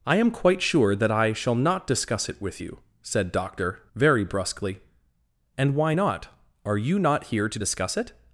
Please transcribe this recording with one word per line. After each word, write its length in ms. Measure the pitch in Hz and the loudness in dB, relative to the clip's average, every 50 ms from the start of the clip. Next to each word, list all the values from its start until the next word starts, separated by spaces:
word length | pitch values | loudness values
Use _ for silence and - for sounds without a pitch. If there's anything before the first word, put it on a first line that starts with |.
| _ | _
"I 100 | 123 156 | 2 2
am 160 | 208 233 233 | 4 4 2
quite 300 | 233 - - 180 190 190 | 0 4 2 2 4 4
sure 340 | - - - 151 113 98 101 | 0 2 4 4 4 4 4
that 160 | 98 113 107 | 2 2 2
I 220 | 110 110 110 110 110 | 2 2 2 0 0
shall 220 | - - 127 117 | -2 -2 0 2
not 300 | 120 135 165 185 185 - | 2 2 2 0 0 -2
discuss 440 | - 127 - - - 113 101 - - | -2 -2 -2 0 -2 -4 -4 -4 -6
it 120 | - - | -8 -6
with 200 | 98 92 - - | -6 -8 -6 -6
you," 200 | 90 82 - - _ _ _ _ _ | -12 -12 -12 -16 _ _ _ _ _
said 280 | - - 113 95 90 | -4 -2 -2 -2 0
doctor, 500 | - 95 92 95 - - 92 90 95 - - _ _ | -2 -4 -4 -4 -6 -4 -4 -4 -4 -6 -18 _ _
very 280 | 107 135 156 139 113 98 | 2 4 4 4 2 0
brusquely. 580 | 87 - 98 92 - - - 104 95 95 - - _ _ _ _ _ _ _ _ _ _ _ _ _ _ | -2 -2 -4 -4 -4 -6 -6 -6 -6 -6 -8 -16 _ _ _ _ _ _ _ _ _ _ _ _ _ _
"And 180 | - 135 139 139 | -2 0 0 2
why 200 | 143 156 160 156 | 0 0 0 2
not? 340 | 175 202 165 98 80 - - - _ _ _ _ _ _ | 0 0 0 -2 -4 -10 -18 -20 _ _ _ _ _ _
Are 120 | 104 104 | -2 -2
you 220 | 104 107 139 185 208 | -2 0 0 0 2
not 260 | 180 147 147 - - | 2 2 0 0 -2
here 240 | - - 104 104 110 | -2 -2 0 0 -2
to 100 | - | -2
discuss 400 | 110 101 - - - - - - | -4 -4 -4 -4 -4 -4 -4 -4
it?" 160 | 208 240 - - _ _ _ | -6 -6 -6 -12 _ _ _